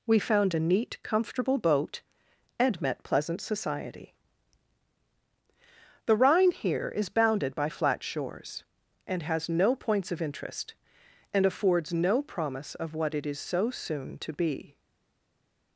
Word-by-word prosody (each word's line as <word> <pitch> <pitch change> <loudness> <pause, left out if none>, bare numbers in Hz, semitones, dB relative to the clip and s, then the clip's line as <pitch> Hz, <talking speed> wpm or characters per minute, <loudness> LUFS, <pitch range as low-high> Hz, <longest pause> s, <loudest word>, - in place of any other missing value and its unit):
We 225 0 +7
found 205 -4 +3
a - - +2
neat, 180 +8 +1
comfortable 250 +4 0
boat, 155 - +1 0.6
and 245 -8 +2
met 135 -2 -2
pleasant 165 +5 0
society. 215 0 -5 1.9
The 220 - +7
Rhine 315 +11 +7
here - - -2
is 210 -3 -1
bounded 220 -11 +3
by 145 +2 -1
flat - - 0
shores, - - -6 0.4
and 180 -3 -3
has 160 +1 -2
no 185 +10 +4
points 210 -8 -1
of 175 - -3
interest, 145 -3 -5 0.6
and 195 -1 +4
affords 180 -4 +2
no 180 +10 +3
promise 150 - -5
of 160 -1 -6
what 155 -1 -1
it 150 -1 -3
is 145 0 -4
so 185 +8 0
soon 155 - -6
to 160 - -6
be. 155 -2 -3
180 Hz, 135 wpm, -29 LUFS, 155-220 Hz, 1.9 s, We